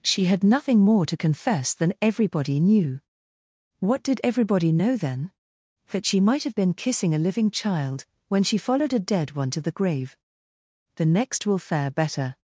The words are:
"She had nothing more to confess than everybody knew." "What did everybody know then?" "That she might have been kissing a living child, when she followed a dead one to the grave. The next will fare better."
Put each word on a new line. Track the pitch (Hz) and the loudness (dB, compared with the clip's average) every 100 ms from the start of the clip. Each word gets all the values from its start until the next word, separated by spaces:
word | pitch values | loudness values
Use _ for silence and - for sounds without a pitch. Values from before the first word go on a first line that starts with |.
"She | - - | -2 0
had | 180 190 | 2 2
nothing | 196 262 285 226 | 4 2 4 4
more | 196 220 | 6 4
to | 156 | 2
confess | 160 160 147 - 175 127 | 0 0 0 0 -2 -2
than | - 170 - | -2 -2 0
everybody | 220 208 214 160 139 139 | -2 0 -2 0 -2 2
knew." | 180 214 151 135 _ _ _ _ _ _ _ _ | 4 4 2 -6 _ _ _ _ _ _ _ _
"What | 185 269 | -2 -2
did | - 262 | -2 -2
everybody | 247 240 214 196 165 | 0 0 0 2 2
know | 160 208 254 | 2 0 -2
then?" | 143 127 160 _ _ _ _ _ _ | -4 -6 -10 _ _ _ _ _ _
"That | 190 | -6
she | - 196 | 0 2
might | 202 285 | 2 2
have | 285 | -2
been | 220 185 | 0 0
kissing | 175 247 247 180 | 0 -4 -2 0
a | 156 | 0
living | 170 190 214 | 0 0 -2
child, | - 214 170 135 135 - _ _ | -2 -2 -2 -4 -6 -12 _ _
when | 196 | 0
she | 196 214 | 2 0
followed | - 269 302 | 0 -2 0
a | 247 | -2
dead | 180 196 147 | -2 -2 -2
one | 143 135 | -4 -4
to | 156 | -4
the | 156 | -6
grave. | - 190 143 131 _ _ _ _ _ _ _ _ | -2 -2 -2 -6 _ _ _ _ _ _ _ _
The | - | -2
next | 160 175 254 - | 2 2 0 -4
will | 208 190 | -2 -2
fare | - 160 139 | -2 -2 -2
better." | 139 156 - 131 - _ | -2 -2 -2 -6 -8 _